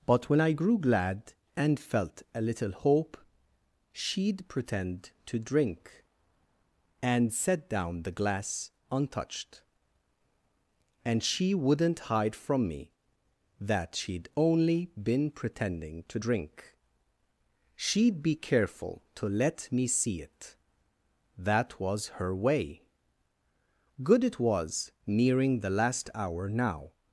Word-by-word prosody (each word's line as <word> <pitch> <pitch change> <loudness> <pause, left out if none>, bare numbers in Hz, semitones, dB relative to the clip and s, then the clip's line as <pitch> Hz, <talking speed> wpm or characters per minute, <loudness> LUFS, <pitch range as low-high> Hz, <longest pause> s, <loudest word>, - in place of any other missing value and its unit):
But 120 +1 +4
when 150 +1 +6
I 160 0 +5
grew 190 +10 +3
glad 105 - +1 0.2
and 145 -1 +2
felt 105 - -3
a 115 - -4
little 110 -2 -2
hope, 145 +10 +2 0.7
she'd 195 -2 -2
pretend 95 - -5 0.2
to 120 - -3
drink, 125 - -1 1.0
and 120 -2 +3
set 180 +5 +1
down 85 -5 -3
the 95 - -5
glass 100 +2 -2 0.2
untouched. 135 +1 -4 1.4
And 115 -2 0
she 185 +1 +2
wouldn't 170 0 +2
hide 110 -1 +1
from 135 -6 0
me 75 -5 -10 0.7
that 100 -4 -2
she'd 90 -4 -5
only 165 +2 +3
been 125 +8 +1
pretending 85 - -6
to 115 - -5
drink; 110 -8 -4 1.0
she'd 210 - +3
be 155 -2 +2
careful - - -1
to 105 - -4
let 130 +11 0
me 125 0 +1
see 115 -7 +2
it. - - -17 0.8
That 105 +4 0
was 100 +2 -3
her 90 0 -2
way. 115 - 0 1.2
Good 230 - +6
it 245 - 0
was 105 -10 0
nearing 130 +4 +3
the 100 -2 -3
last 120 +6 +1
hour 95 -2 -4
now. 110 -9 -2
120 Hz, 115 wpm, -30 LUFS, 100-145 Hz, 1.4 s, when